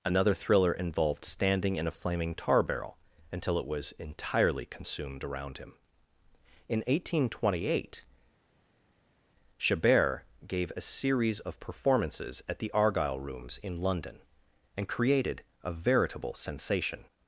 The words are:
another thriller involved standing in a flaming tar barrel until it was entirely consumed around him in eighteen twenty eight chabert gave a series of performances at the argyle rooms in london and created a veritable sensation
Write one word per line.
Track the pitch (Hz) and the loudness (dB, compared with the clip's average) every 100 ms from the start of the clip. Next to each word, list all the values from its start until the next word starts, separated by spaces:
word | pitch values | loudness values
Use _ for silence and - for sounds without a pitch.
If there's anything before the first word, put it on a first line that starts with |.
another | 92 92 101 | 2 4 4
thriller | 95 - 101 92 | 2 4 6 6
involved | - 90 82 78 73 | 2 -2 0 0 0
standing | - - 98 98 95 | -6 0 2 2 0
in | 90 | 0
a | 82 | -2
flaming | - 90 87 82 | -4 -2 -2 -2
tar | 82 - 131 | -4 2 4
barrel | 78 67 52 - _ _ - | 4 -2 -6 -14 _ _ -10
until | 92 92 87 | -6 0 -2
it | 67 | -2
was | 76 71 - | -4 -6 -8
entirely | 78 - - 113 95 69 | -10 -8 -2 2 4 2
consumed | 62 - - - 71 67 | -8 -10 -8 -6 -6 -8
around | 71 69 69 65 | -6 -6 -8 -10
him | - - _ _ _ _ _ _ _ - - | -14 -18 _ _ _ _ _ _ _ -20 -4
in | 110 120 | -2 0
eighteen | 156 - 165 123 | -2 0 0 0
twenty | - 107 87 110 | 2 0 0 -2
eight | 165 - - - _ _ _ _ _ _ _ _ _ _ _ _ _ _ _ | -2 -4 -14 -14 _ _ _ _ _ _ _ _ _ _ _ _ _ _ _
chabert | - 92 113 127 73 65 - - - | 0 2 4 6 4 0 -10 -20 -6
gave | 92 87 - | -2 -2 -4
a | |
series | - - 135 131 113 104 | -4 -2 0 2 2 0
of | 90 - | -6 -8
performances | - - 139 131 80 - 60 - - | -12 0 4 4 2 -2 -6 -6 -6
at | 90 | -6
the | 110 | -2
argyle | 107 107 95 73 67 | 4 4 4 0 -2
rooms | 69 64 67 - | -6 -8 -8 -8
in | 101 85 | -6 -2
london | 92 90 - - _ _ _ _ _ - | 0 0 -4 -14 _ _ _ _ _ -6
and | 104 | -4
created | - 120 139 87 69 - _ | 0 2 2 0 -4 -10 _
a | - | -8
veritable | 85 98 127 87 - 62 | -2 2 2 2 -2 -6
sensation | - - 73 - 98 - - - _ | -4 -6 -4 0 0 0 -8 -16 _